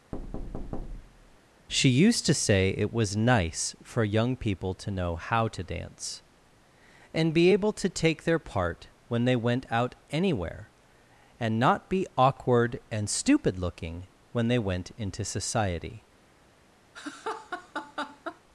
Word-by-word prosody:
She 140 - +6
used 190 - +5
to 165 - +5
say 95 -5 +3
it 105 +1 -1
was 110 -3 0
nice 110 -7 +2
for 120 - -3
young 110 +4 +1
people 95 -6 -4
to 105 - -9
know 90 -3 -3
how 115 +6 0
to 100 -2 -7
dance, - - -9 0.9
and 160 0 +2
be 170 +3 +7
able 210 +2 +4
to 195 -2 -2
take 160 -2 0
their 165 -1 +3
part 90 - -5 0.2
when 120 +1 0
they 125 0 +4
went 120 +2 -1
out 120 +2 0
anywhere, 165 +1 -2 0.7
and 110 -2 -1
not 195 - +3
be 185 0 0
awkward 130 -1 +3
and 105 -2 -3
stupid 270 - +2
looking 90 0 -8 0.3
when 120 -1 0
they 125 0 +3
went 90 -5 -4
into 100 -3 -7
society. 105 0 -3
115 Hz, 125 wpm, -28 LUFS, 100-135 Hz, 0.9 s, be